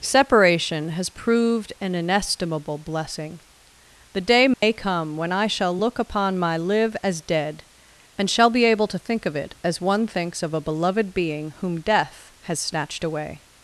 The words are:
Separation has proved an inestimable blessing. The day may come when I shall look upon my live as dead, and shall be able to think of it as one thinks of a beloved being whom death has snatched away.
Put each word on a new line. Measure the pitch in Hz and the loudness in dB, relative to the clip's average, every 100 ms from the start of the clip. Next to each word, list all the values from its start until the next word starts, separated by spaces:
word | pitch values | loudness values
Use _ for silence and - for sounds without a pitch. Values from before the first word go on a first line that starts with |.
Separation | - 262 269 226 185 170 - 160 156 | 4 4 6 6 6 4 0 -4 -4
has | 160 180 | -4 -6
proved | - - 233 233 233 208 - | -4 0 2 2 0 -4 -8
an | 190 | -4
inestimable | 175 170 202 - - 175 156 147 147 | -2 0 0 0 -4 -4 -4 -4 -8
blessing. | 151 160 156 - 156 165 _ _ _ _ _ - - | -6 -6 -6 -10 -12 -14 _ _ _ _ _ -20 -8
The | 196 | -6
day | 180 240 262 | 4 6 6
may | 247 214 | 4 2
come | 220 202 175 156 | 0 -2 -2 -2
when | 151 165 | -4 -2
I | 185 | 0
shall | 214 - 185 | -2 0 0
look | 180 226 - | 0 -2 -2
upon | 226 208 196 185 | -4 -2 0 0
my | 170 | 0
live | 165 170 214 226 214 | 0 0 2 0 0
as | 196 165 | -4 -4
dead, | - 160 147 151 - - - - - - | -2 -2 -2 -8 -18 -20 -20 -20 -16 -4
and | 196 | -2
shall | - 233 | 4 4
be | 240 | 6
able | 233 214 214 | 4 4 0
to | 180 | -2
think | - 226 | -4 -4
of | 175 | -2
it | 147 151 - | -6 -8 -4
as | 175 170 | -4 0
one | 180 202 226 | 0 0 0
thinks | 180 170 - | -2 -6 -6
of | 165 | -4
a | 156 | -4
beloved | 151 156 175 196 202 | -4 0 0 0 -2
being | 185 165 151 151 - | -2 -2 -4 -8 -6
whom | 185 170 | -6 -4
death | 180 214 147 - - - | 2 2 0 -8 -20 -16
has | - 165 | -8 -6
snatched | - 160 147 - | -4 -4 -6 -6
away. | 165 151 151 151 _ _ | -6 -6 -8 -12 _ _